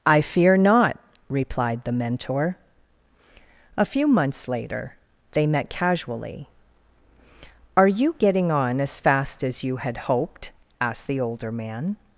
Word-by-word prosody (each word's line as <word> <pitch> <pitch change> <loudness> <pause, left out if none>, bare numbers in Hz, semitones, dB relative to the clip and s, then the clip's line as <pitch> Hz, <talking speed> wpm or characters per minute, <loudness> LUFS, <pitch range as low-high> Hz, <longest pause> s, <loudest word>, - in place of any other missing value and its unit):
"I 155 -1 +7
fear 180 +5 +5
not," 210 +5 +5 0.3
replied 125 -3 -2
the 120 - -5
mentor. 130 +8 -2 1.2
A - - +4
few 285 +2 0
months 145 - +2
later 125 -2 -6 0.3
they 150 0 +2
met 145 -2 0
casually. 170 -10 -3 1.3
"Are 190 +1 +9
you 260 +12 +2
getting 190 -5 +3
on 135 -3 +1
as 140 0 -3
fast 135 +1 +1
as 130 -1 -4
you 130 -1 -3
had 120 - -6
hoped?" - - -3 0.3
asked - - -3
the 135 -2 -3
older 115 -2 -5
man. 115 - -6
140 Hz, 135 wpm, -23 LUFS, 125-185 Hz, 1.3 s, Are